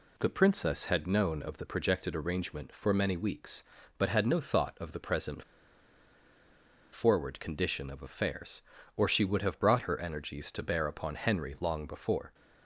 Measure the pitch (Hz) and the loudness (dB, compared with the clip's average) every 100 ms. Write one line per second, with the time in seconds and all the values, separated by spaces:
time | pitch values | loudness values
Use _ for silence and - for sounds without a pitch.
0 | _ _ - - 196 190 78 - - 87 | _ _ -2 4 4 6 0 0 0 0
1 | 78 104 92 78 - - - - - 92 | 2 2 2 0 -6 -8 -4 -2 0 0
2 | - 78 76 90 - 76 71 - 104 98 | 0 -2 -2 -2 -2 -8 -10 -2 2 4
3 | 98 87 104 - - - - - - _ | 2 0 -2 -2 -4 -6 -6 -20 -20 _
4 | 95 107 107 165 - 92 71 - 80 - | 2 2 2 0 2 0 0 -4 -8 -8
5 | - 82 - 71 - _ _ - _ _ | -2 -2 -2 -8 -12 _ _ -20 _ _
6 | _ _ - - _ - _ - - - | _ _ -20 -20 _ -20 _ -20 -20 2
7 | 117 95 69 - - 78 90 - 69 69 | 4 4 0 -6 -8 -2 -2 -2 -6 -8
8 | 71 - 95 - - - _ - - - | -12 -2 -2 -2 -8 -10 _ -20 -12 0
9 | 101 - 98 98 98 - 101 123 - - | 2 4 2 2 0 4 4 4 2 -4
10 | 90 76 - 71 - - 82 85 76 - | -2 -4 -6 -6 -4 -4 -2 0 -2 -2
11 | 78 76 - 98 69 71 85 78 76 85 | -6 -2 0 0 -2 -2 -2 -2 -6 -6
12 | - 90 - _ _ _ | -2 -2 -2 _ _ _